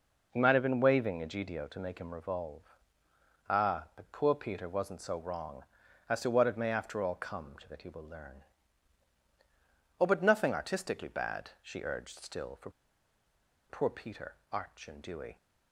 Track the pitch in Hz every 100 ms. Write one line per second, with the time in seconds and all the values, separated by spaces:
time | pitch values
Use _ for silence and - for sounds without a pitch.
0 | _ _ _ 120 127 135 131 127 131 135
1 | 113 85 80 101 95 82 73 - 92 90
2 | 85 85 98 90 82 73 - - _ _
3 | _ _ _ _ - 101 104 82 78 -
4 | 98 - 147 147 117 92 90 98 95 90
5 | - 87 85 87 78 67 - _ - -
6 | - 117 127 120 120 110 113 110 - 107
7 | 95 87 - 95 73 71 - 76 90 80
8 | 78 82 71 67 - _ _ _ _ _
9 | _ _ _ _ _ _ _ _ _ _
10 | 175 185 190 214 143 85 - 185 - 107
11 | 78 - 60 52 - - - - 76 65
12 | 60 - - - 65 69 - - _ _
13 | _ _ _ _ _ _ _ - 131 -
14 | 113 98 - - _ 101 92 - - 73
15 | 73 82 60 - _ _ _